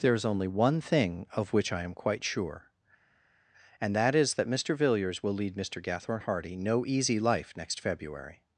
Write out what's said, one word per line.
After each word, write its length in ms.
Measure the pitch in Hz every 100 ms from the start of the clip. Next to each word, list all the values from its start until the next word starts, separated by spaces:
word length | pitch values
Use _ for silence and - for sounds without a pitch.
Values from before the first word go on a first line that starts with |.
There 140 | 135
is 100 | 117
only 220 | 113 101 95
one 340 | 95 123 160
thing 460 | - 156 95 87 101
of 220 | - 101
which 180 | 107 -
I 120 | 90
am 100 | 90
quite 300 | - 107 104
sure. 480 | - - 85 78 _ _ _ _ _ _ _ _ _ _ - _
And 160 | 107
that 180 | 104 120
is 220 | 151 139
that 140 | - 104
Mister 280 | 127 -
Villiers 460 | 147 147 107 92 87
will 140 | 104
lead 200 | 101 101
Mister 260 | 95 95 92
Gathorne 420 | 87 90 - 113
Hardy 340 | - 90 85
no 320 | 92 98 117 127
easy 320 | 135 123 110
life 380 | 113 101 - -
next 240 | 82 -
February." 640 | 104 82 76 71 69 - _